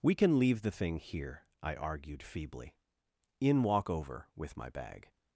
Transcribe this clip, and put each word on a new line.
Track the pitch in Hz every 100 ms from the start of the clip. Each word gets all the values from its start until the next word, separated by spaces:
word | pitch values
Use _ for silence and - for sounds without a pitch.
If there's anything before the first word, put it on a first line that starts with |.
"We | 143
can | 196 196 143
leave | 127 113
the | 107
thing | - 87 82
here," | - 82 69 65 _ _
I | 76
argued | 73 78 76 69 71
feebly, | - - 76 64 60 _ _ _ _ _ _ _
"in | 135 143
walk | 113 104 -
over | 82 71 60 -
with | - 76 -
my | 60
bag." | 69 57 50 50 _ _